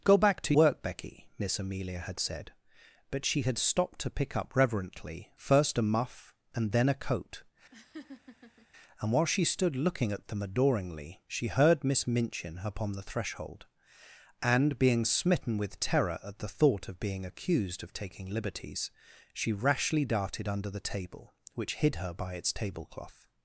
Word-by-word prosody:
"Go 200 0 +9
back 200 -1 +4
to - - +2
work, 155 +1 +6
Becky," - - -9
Miss 100 0 -1
Amelia 95 -2 -6
had 85 - -8
said; - - -3 0.6
but 135 0 -4
she 145 - +2
had 125 -2 0
stopped 180 +8 +2
to - - -3
pick 140 - -4
up - - -4
reverently 110 -9 0
first 140 0 +4
a 120 - +3
muff 110 +4 -2 0.2
and 110 -3 -1
then 120 +5 +4
a 140 - +2
coat, - - -5 1.6
and 110 +2 -2
while 160 +6 +5
she 175 +2 +2
stood 175 -5 +2
looking 135 -7 0
at 100 - -6
them 100 -2 -5
adoringly, 95 - -1
she 120 - -3
heard 150 +5 +5
Miss 135 -2 +3
Minchin 115 -8 -2
upon 105 +1 -5
the 100 -1 -8
threshold, - - -6 0.8
and, 130 +3 +4
being 120 -2 +4
smitten 120 -1 +3
with 105 -2 -5
terror - - +1
at 100 0 -11
the 105 - -6
thought 105 - +3
of 90 - -10
being 95 -3 -4
accused 95 - -2
of - - -18
taking 95 -1 -9
liberties, 105 -2 -4 0.4
she 115 - -1
rashly 140 +6 +2
darted 105 -2 -2
under 100 0 -3
the 100 0 -7
table, 95 -3 -7 0.2
which - - -3
hid 150 - +2
her 90 0 -5
by 90 +1 -7
its 90 - 0
tablecloth. 100 -5 -9
110 Hz, 165 wpm, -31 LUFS, 100-140 Hz, 1.6 s, Go